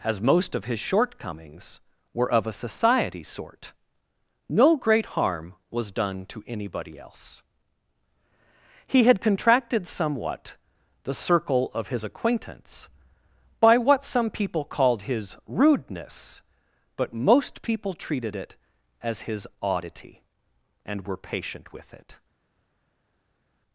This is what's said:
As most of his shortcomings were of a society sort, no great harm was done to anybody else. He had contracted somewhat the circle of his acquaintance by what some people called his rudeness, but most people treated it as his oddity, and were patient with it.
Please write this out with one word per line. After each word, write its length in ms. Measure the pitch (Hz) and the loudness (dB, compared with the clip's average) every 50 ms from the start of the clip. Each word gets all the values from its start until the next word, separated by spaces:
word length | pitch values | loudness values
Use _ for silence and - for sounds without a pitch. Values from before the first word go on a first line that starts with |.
| - | -2
As 160 | 113 110 95 | -2 -2 2
most 360 | 104 131 156 180 - - - | 4 4 4 4 4 0 -4
of 100 | 117 98 | -6 -4
his 140 | 120 120 107 | -4 -4 -4
shortcomings 1000 | - - 190 202 240 233 - _ - 95 80 80 82 73 73 - - - - - _ _ _ _ _ _ | -2 0 0 0 0 0 -4 _ -10 -10 -10 -10 -12 -16 -18 -16 -14 -14 -16 -16 _ _ _ _ _ _
were 200 | _ 117 123 - | _ -2 0 2
of 160 | 123 113 95 | 2 2 2
a 60 | 110 104 | 0 -8
society 680 | - - 110 - - - 226 254 254 151 92 - 87 | -6 -8 -8 -4 2 2 4 4 2 0 -2 -6 -10
sort, 520 | 80 - - - 82 - - _ - - _ _ _ _ _ _ _ _ _ _ _ _ _ _ _ - | -12 -10 -10 -12 -12 -12 -14 _ -20 -20 _ _ _ _ _ _ _ _ _ _ _ _ _ _ _ -2
no 260 | 143 185 247 311 233 | 4 6 6 6 6
great 300 | 170 - 220 220 226 214 - - | 4 4 2 2 2 2 -2 -2
harm 360 | - 123 98 87 80 80 87 92 _ _ _ | 0 0 0 -2 -4 -8 -12 -16 _ _ _
was 220 | - 120 113 101 | -4 -4 -4 -2
done 340 | 95 120 107 98 95 95 95 | -2 -2 -2 -2 -2 -6 -10
to 180 | - - 110 - | -10 -14 -14 -10
anybody 500 | - 117 107 104 98 - 87 80 82 78 | -8 -8 -6 -6 -6 -6 -8 -8 -8 -12
else. 460 | 67 64 - - - - - - - _ _ _ _ _ _ _ _ _ _ _ _ _ _ _ _ _ _ _ _ _ _ _ _ _ _ _ - _ | -14 -16 -16 -16 -14 -14 -14 -14 -18 _ _ _ _ _ _ _ _ _ _ _ _ _ _ _ _ _ _ _ _ _ _ _ _ _ _ _ -20 _
He 160 | _ - 262 220 | _ 4 6 6
had 180 | 240 247 185 | 6 4 4
contracted 640 | - 220 196 - - 233 233 262 - _ - 214 175 | 4 0 0 4 4 4 4 4 2 _ -4 -4 -4
somewhat 680 | - - - 170 151 147 120 85 78 69 - _ - - _ _ _ _ _ _ _ _ _ _ | -6 -4 -2 -2 -2 -2 -2 -4 -6 -6 -6 _ -20 -20 _ _ _ _ _ _ _ _ _ _
the 100 | - 135 | -6 -6
circle 560 | - - - 175 165 - - 135 127 127 - - | -4 2 2 2 2 4 2 0 0 0 0 -2
of 140 | 117 107 - | -4 -4 -2
his 140 | 127 113 104 | -4 -4 -4
acquaintance 880 | 101 _ - - 226 240 220 - - 69 - _ - - - - - _ _ _ _ _ _ _ _ _ _ _ _ _ _ | -6 _ -2 0 0 0 0 -4 -10 -14 -14 _ -14 -14 -14 -14 -16 _ _ _ _ _ _ _ _ _ _ _ _ _ _
by 160 | 226 226 233 | 6 6 8
what 300 | 247 233 254 285 269 - | 6 6 4 4 4 2
some 240 | - - 254 226 220 | -2 0 0 0 0
people 340 | - - 208 185 - 165 143 | -2 -2 -4 -2 -2 -4 -4
called 380 | - - - 135 127 120 107 | -4 0 2 4 4 4 2
his 340 | - 135 127 110 104 - - - _ | -2 -4 -4 -4 -4 -8 -14 -20 _
rudeness, 960 | - 117 165 269 311 294 185 123 - 95 85 - - - - - - - - _ _ _ _ _ _ _ _ _ _ _ | -8 0 4 4 4 4 2 -2 -8 -10 -10 -8 -10 -12 -12 -12 -12 -14 -18 _ _ _ _ _ _ _ _ _ _ _
but 160 | - 127 - | -4 -4 -4
most 480 | - 113 123 175 240 285 - - - - | -2 0 4 6 6 6 4 -2 -14 -8
people 320 | - - 226 208 - 202 | -4 -4 -4 -2 -4 -8
treated 420 | 175 - - - 160 127 117 107 95 | -8 -8 -6 -4 -4 -2 -2 -4 -6
it 220 | 98 85 _ - _ _ _ _ _ _ _ _ _ | -6 -10 _ -16 _ _ _ _ _ _ _ _ _
as 200 | - 117 110 - | -6 -4 -4 -4
his 240 | - - 110 104 98 - _ _ | -6 -6 -6 -6 -8 -12 _ _
oddity, 600 | - 101 92 87 82 85 _ - - - - _ _ _ _ _ _ _ _ _ _ _ _ _ _ | -2 -2 -2 -2 -4 -8 _ -14 -20 -20 -20 _ _ _ _ _ _ _ _ _ _ _ _ _ _
and 220 | - 104 101 92 | -8 -8 -8 -6
were 120 | 101 95 - | -6 -8 -8
patient 560 | - - - 98 - - - - - - - | -8 -8 -8 -6 -6 -8 -12 -14 -16 -16 -16
with 180 | - - _ | -16 -16 _
it. 280 | - - _ - - _ _ _ _ _ _ _ _ _ _ _ _ _ _ _ _ _ _ _ _ _ _ _ _ _ _ _ _ _ _ _ | -20 -20 _ -20 -20 _ _ _ _ _ _ _ _ _ _ _ _ _ _ _ _ _ _ _ _ _ _ _ _ _ _ _ _ _ _ _